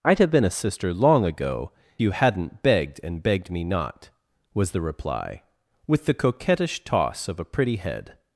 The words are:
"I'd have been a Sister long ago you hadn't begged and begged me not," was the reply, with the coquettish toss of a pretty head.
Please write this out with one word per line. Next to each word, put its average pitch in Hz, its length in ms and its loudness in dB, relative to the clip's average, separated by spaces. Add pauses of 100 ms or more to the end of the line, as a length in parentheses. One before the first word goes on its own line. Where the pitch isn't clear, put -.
"I'd 180 160 4
have 175 120 4
been 151 120 6
a 92 60 2
Sister 95 440 -2
long 127 320 4
ago 67 460 -4 (300)
you 107 120 4
hadn't 95 500 0
begged 85 400 2
and 82 200 -8
begged 98 280 0
me 87 140 -4
not," 85 460 -4 (440)
was 98 180 0
the 92 80 0
reply, 62 640 -6 (440)
with 151 200 0
the 156 80 2
coquettish 170 720 0
toss 80 440 -2
of 87 120 -8
a 80 40 -6
pretty 123 320 -2
head. 71 400 -8 (200)